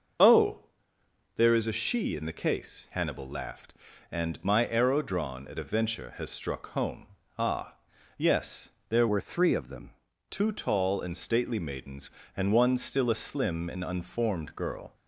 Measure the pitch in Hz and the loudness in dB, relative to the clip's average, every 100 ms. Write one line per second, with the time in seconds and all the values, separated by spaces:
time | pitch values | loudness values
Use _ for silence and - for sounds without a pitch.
0 | _ - 208 214 71 - _ _ _ _ | _ 6 8 8 4 -2 _ _ _ _
1 | _ _ _ - 117 117 110 104 - 240 | _ _ _ 2 4 4 2 -2 -2 -2
2 | 139 76 78 - 170 92 - - - 92 | -2 -2 -4 -2 -2 -2 -4 -10 -6 -4
3 | 82 67 67 71 62 - - _ - - | -4 -4 -8 -8 -8 -12 -20 _ -20 -20
4 | _ 85 82 78 98 107 120 113 127 143 | _ -4 -4 -2 0 2 2 0 2 0
5 | 131 90 71 64 - 73 73 110 110 - | -2 -2 -2 -6 -8 -8 -2 0 0 -4
6 | 62 - 78 - - 73 - 139 104 60 | -10 -8 -6 -4 -4 -6 -6 -4 -4 -6
7 | - - _ - 117 65 - _ _ _ | -16 -20 _ -4 -2 -2 -6 _ _ _
8 | - - 160 104 - - - _ _ 117 | -20 -2 2 2 0 -4 -6 _ _ 2
9 | 117 101 - - 180 101 64 65 - _ | 4 2 -2 0 2 2 -4 -12 -14 _
10 | _ _ _ - 220 214 - 104 92 98 | _ _ _ -2 -2 0 0 2 2 0
11 | 90 85 - 113 120 113 78 67 67 67 | -2 -6 0 0 2 -2 -4 -6 -10 -10
12 | - - - - 98 110 123 123 - 135 | -10 -10 -12 -2 2 4 4 2 0 0
13 | 120 110 - 143 107 82 85 90 85 92 | 2 0 0 0 0 0 -4 -4 -2 -4
14 | 87 - 117 90 78 - 87 52 50 _ | -4 -2 0 -2 -6 -4 -4 -4 -10 _